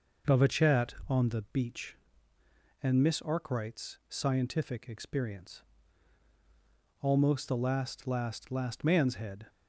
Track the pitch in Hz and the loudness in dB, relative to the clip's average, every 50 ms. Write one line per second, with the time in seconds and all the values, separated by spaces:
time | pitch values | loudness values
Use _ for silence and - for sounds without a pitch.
0 | _ _ _ _ _ - 135 123 135 135 - - 160 156 139 123 120 - - - | _ _ _ _ _ 4 6 6 6 4 4 4 4 4 4 4 2 -2 -6 -14
1 | - - 131 131 123 120 110 113 104 - _ 135 123 120 - - - - - _ | -6 0 2 2 2 2 0 -4 -6 -4 _ -4 -4 -4 -6 -12 -14 -14 -16 _
2 | _ _ _ _ _ _ _ _ _ _ _ _ _ _ _ _ - 131 127 127 | _ _ _ _ _ _ _ _ _ _ _ _ _ _ _ _ -2 2 4 4
3 | 139 160 156 - - 165 156 170 _ - 131 117 107 113 117 - - - - _ | 4 4 2 0 -4 -4 -4 -4 _ -4 -4 -4 -4 -6 -10 -12 -14 -14 -16 _
4 | _ _ - - - 139 131 131 127 123 - 160 147 - 127 113 - - 113 - | _ _ -10 -4 -2 0 2 2 0 0 -2 -4 -4 -4 -8 -10 -8 -12 -14 -14
5 | - _ - 139 127 110 101 95 87 - - - _ _ _ _ _ _ _ _ | -12 _ -4 -2 -2 -2 -6 -10 -14 -18 -20 -20 _ _ _ _ _ _ _ _
6 | _ _ _ _ _ _ _ _ _ _ _ _ _ _ _ _ _ _ _ _ | _ _ _ _ _ _ _ _ _ _ _ _ _ _ _ _ _ _ _ _
7 | - 139 139 139 143 143 147 135 - - 135 120 123 127 131 135 131 - - - | 0 2 2 4 4 4 2 0 -2 -4 -2 -2 0 0 -2 -2 -4 -6 -10 -10
8 | - 127 127 123 120 117 110 - - - 131 131 127 120 110 _ - 156 180 175 | -6 -4 -4 -2 -2 -4 -8 -10 -10 -8 -6 -4 -4 -6 -6 _ 0 2 4 4
9 | 139 127 - - 117 101 98 101 107 - _ _ _ | 2 2 0 -4 -10 -10 -10 -14 -16 -20 _ _ _